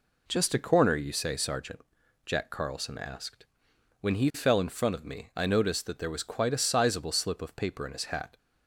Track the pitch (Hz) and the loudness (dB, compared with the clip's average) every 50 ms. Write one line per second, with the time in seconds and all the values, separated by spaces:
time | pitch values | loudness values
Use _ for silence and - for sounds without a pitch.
0 | _ _ _ _ _ _ - 175 175 - - 156 - - 165 175 147 95 80 76 | _ _ _ _ _ _ 0 0 2 2 0 -2 2 4 6 8 8 6 4 2
1 | 71 69 71 - - 82 69 69 - - 78 78 - - - - - _ _ _ | 0 -4 -4 -4 -2 -2 -2 -2 -2 -2 -4 -4 -6 -10 -16 -16 -18 _ _ _
2 | _ _ _ _ _ - 87 76 - _ - - 80 69 65 - - - 69 - | _ _ _ _ _ -2 -2 -2 -2 _ -6 -4 -4 -4 -4 -6 -8 -8 -8 -10
3 | 50 - 65 67 - - - _ - _ _ _ _ _ _ _ _ _ _ _ | -8 -10 -10 -10 -12 -14 -14 _ -20 _ _ _ _ _ _ _ _ _ _ _
4 | - 101 98 104 127 147 - - - 135 117 101 90 85 - - 120 113 90 78 | 0 0 2 2 2 0 0 2 4 4 6 6 4 0 -2 0 0 0 0 -2
5 | 76 73 71 - - - _ - 90 92 98 110 107 95 85 - - - 87 - | -6 -10 -10 -12 -12 -10 _ -2 2 4 4 4 4 2 0 -2 -4 -6 -8 -6
6 | 85 82 80 78 - - - - 113 120 139 131 - - - 123 120 120 101 87 | -6 -6 -6 -6 -8 -8 -2 -2 0 0 0 0 0 2 4 4 4 4 2 0
7 | 76 80 - - - 98 87 - 80 - _ - 104 92 - - 71 69 71 - | -4 -2 -2 -2 0 -2 -4 -4 -6 -12 _ -4 -4 -4 -4 -6 -10 -8 -6 -8
8 | - - - 73 - - - _ _ _ _ _ _ | -6 -6 -6 -6 -6 -10 -16 _ _ _ _ _ _